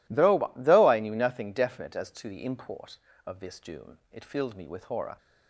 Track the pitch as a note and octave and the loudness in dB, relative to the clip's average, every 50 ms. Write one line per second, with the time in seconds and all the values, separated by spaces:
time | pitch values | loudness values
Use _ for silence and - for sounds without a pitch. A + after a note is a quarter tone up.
0 | _ _ A#2 C3+ E3 G3+ G3+ D#3 A#2 - - B2+ B2+ C#3+ F3 G#3+ G#3 D3 A#2+ A2 | _ _ 2 4 6 6 6 2 0 -4 -6 -2 4 6 8 8 8 6 6 4
1 | A2 G#2+ G#2+ A2 B2 B2+ B2+ - A2 G2+ G2+ - B2 B2 - - - - - F2+ | 0 -4 -2 -2 -2 -2 -2 -6 -12 -8 -2 -2 -2 -2 -2 -12 -14 -10 -8 -8
2 | F#2+ - _ - - A2+ G2 - - B2+ C3 A#2+ - - G2+ - - - - _ | -10 -10 _ -14 -12 -12 -12 -8 -8 -8 -8 -8 -10 -14 -14 -14 -14 -20 -20 _
3 | _ _ _ _ _ - F#2 F#2+ F#2+ F2+ - - _ - E2 C2+ G#1 - - _ | _ _ _ _ _ -14 -12 -12 -12 -14 -14 -14 _ -14 -14 -14 -16 -18 -20 _
4 | _ _ - A2 - - - C#3+ C#3 B2 G#2 F#2+ E2+ C#2+ E2+ F#2+ - - B2+ A2 | _ _ -20 -20 -18 -8 -6 -6 -6 -6 -8 -14 -14 -14 -14 -14 -10 -8 -8 -8
5 | - - G2+ _ _ _ _ _ _ | -6 -8 -12 _ _ _ _ _ _